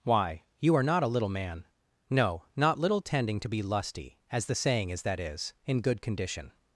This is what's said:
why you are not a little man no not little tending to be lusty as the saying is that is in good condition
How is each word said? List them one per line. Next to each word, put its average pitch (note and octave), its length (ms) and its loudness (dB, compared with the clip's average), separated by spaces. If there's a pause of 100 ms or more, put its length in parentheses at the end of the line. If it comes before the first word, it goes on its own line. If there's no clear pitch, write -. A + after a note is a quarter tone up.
why F#2+ 380 2 (180)
you D#3+ 140 4
are C#3+ 80 6
not D#3+ 220 2
a B2+ 40 2
little A#2 220 2
man F#2 380 -6 (420)
no G#2+ 340 2 (120)
not C#3+ 240 2
little G3 220 2
tending A2 400 0
to - 80 -6
be G#2+ 120 -2
lusty G2 560 -4 (140)
as B2 160 -2
the A#2+ 80 -2
saying A2 340 0
is F2+ 140 -6
that F#2 160 -2
is D#2 340 -6 (140)
in C3 140 0
good A#2+ 200 0
condition F2+ 520 -6 (220)